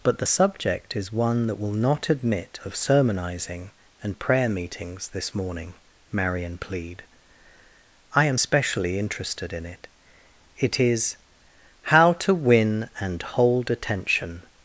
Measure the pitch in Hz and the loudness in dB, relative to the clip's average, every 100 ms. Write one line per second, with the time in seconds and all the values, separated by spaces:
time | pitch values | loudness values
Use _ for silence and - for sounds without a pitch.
0 | 123 120 104 - 196 - 101 90 - 113 | 0 0 -2 2 2 2 -4 -4 -6 -8
1 | 98 110 117 120 113 101 104 104 123 151 | -4 0 0 2 0 -2 -2 0 2 0
2 | - 143 123 98 - - - - - 139 | 0 0 0 -2 -4 -14 -10 -6 2 4
3 | 127 95 87 87 - 87 92 _ _ _ | 4 0 -4 -6 -8 -10 -12 _ _ _
4 | 104 92 - 131 123 95 87 - 87 92 | -8 -4 0 2 2 -2 -4 -8 -10 -10
5 | - 98 - 104 92 85 82 - _ _ | -8 -8 -6 -4 -4 -6 -10 -16 _ _
6 | _ 104 92 90 87 87 - 95 85 87 | _ -2 -2 -2 -6 -8 -8 -8 -8 -14
7 | - _ _ _ - - - _ _ _ | -20 _ _ _ -20 -20 -20 _ _ _
8 | _ 147 151 131 - 147 - - 90 95 | _ 2 2 0 2 0 0 -2 -2 -2
9 | 107 - - - 87 85 82 87 - _ | -4 -6 -8 -8 -8 -8 -10 -14 -20 _
10 | _ _ _ _ _ - 135 - 123 117 | _ _ _ _ _ -2 -2 2 2 2
11 | 117 - _ _ - _ - _ - 156 | -2 -6 _ _ -20 _ -20 _ 4 8
12 | 165 175 - 185 131 117 107 107 113 - | 8 6 2 2 6 6 6 0 -4 -6
13 | 95 87 - - 123 123 120 120 - 98 | -4 -4 -4 2 4 4 0 -2 -2 -4
14 | - - 87 85 - _ | -2 -2 -4 -12 -18 _